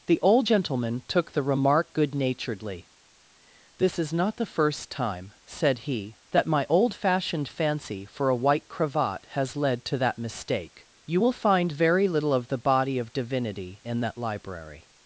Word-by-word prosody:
The 170 - +4
old 225 +5 +6
gentleman 130 - +1
took 175 -3 0
the 150 - 0
remark 140 +4 +2
good 150 -2 +1
naturedly. 110 -8 -4 0.9
"This 185 -2 +1
is 160 -1 -2
not 180 +6 0
the 230 - -1
first 150 -6 -1
time," 100 -7 -5
said 140 -7 0
he, 115 -4 -6
"that - - +3
my 150 -4 +2
old 190 +10 +4
fashioned 185 - 0
fancy 150 - -3
for 135 +6 -2
a 130 - +4
white 140 +5 +1
cravat 155 -2 -1
has 135 0 -3
led 130 -4 0
to 140 - -2
that 125 -2 0
mistake. 115 -1 -6 0.2
You 175 +4 +1
will 245 +5 +4
find 190 -7 +3
very 170 +6 +4
little 150 -4 +1
of 125 -2 0
the 135 - -1
body 130 +1 +2
of 115 -1 -6
divinity 110 -7 -5
in 120 0 -3
that 115 0 -3
library. 95 -10 -8
140 Hz, 170 wpm, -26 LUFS, 120-165 Hz, 0.9 s, old